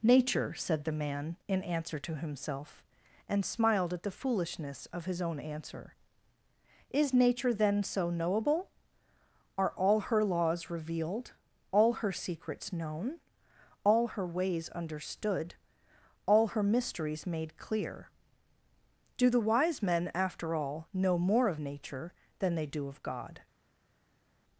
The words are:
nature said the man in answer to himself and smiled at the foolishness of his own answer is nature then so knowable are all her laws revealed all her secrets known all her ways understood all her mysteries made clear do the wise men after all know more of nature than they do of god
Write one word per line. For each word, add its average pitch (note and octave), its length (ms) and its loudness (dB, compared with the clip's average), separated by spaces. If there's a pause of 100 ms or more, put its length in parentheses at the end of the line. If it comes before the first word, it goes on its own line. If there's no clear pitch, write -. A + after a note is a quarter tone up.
nature A3 520 4
said D3+ 280 -2
the D#3 80 -2
man D3 460 -4 (100)
in F#3+ 140 2
answer E3 380 -4
to D#3+ 160 -6
himself D3 680 -6 (460)
and G3+ 160 0
smiled G3+ 480 2
at F3 80 -6
the G3 100 -2
foolishness E3+ 760 -4
of E3+ 180 -8
his F3 160 -2
own E3 180 -2
answer - 560 -10 (920)
is C#4 240 2
nature B3 400 4
then G3+ 300 4
so F3 260 -2
knowable G#3+ 640 0 (880)
are F#3+ 140 2
all G3+ 260 2
her G#3+ 240 2
laws F3 480 0
revealed E3 600 -4 (360)
all A3 240 6
her G#3+ 180 -2
secrets - 640 -6
known E3 460 -6 (640)
all A3+ 240 6
her G3 180 -4
ways F3 440 -2
understood E3 840 -4 (720)
all G#3+ 220 6
her G#3 160 0
mysteries G3+ 640 0
made D#3+ 300 -4
clear - 520 -4 (1080)
do B3 120 4
the A#3+ 100 2
wise A#3+ 440 0
men F3 320 0
after E3+ 400 -2
all D3+ 360 -4
know F#3 280 2
more G#3+ 280 4
of D3+ 140 -2
nature C#3+ 540 -8 (260)
than F3 160 2
they D#3 120 -2
do C#3+ 200 -4
of C3+ 160 -12
god B2+ 380 -8 (1200)